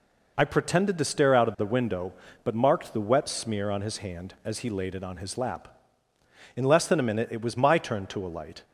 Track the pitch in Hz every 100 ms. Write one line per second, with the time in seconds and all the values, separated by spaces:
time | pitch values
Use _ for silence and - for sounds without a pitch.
0 | _ _ _ - 143 156 139 175 202 175
1 | 143 - 139 127 113 101 104 123 120 90
2 | 92 - - - - 110 135 175 - 113
3 | 104 135 - - - 104 101 101 107 -
4 | 101 85 95 - 110 107 120 98 92 92
5 | 92 87 98 - 123 85 - _ _ _
6 | _ _ _ _ - - 131 165 - 170
7 | 120 107 117 113 117 110 139 165 - 107
8 | 95 107 92 82 78 85 _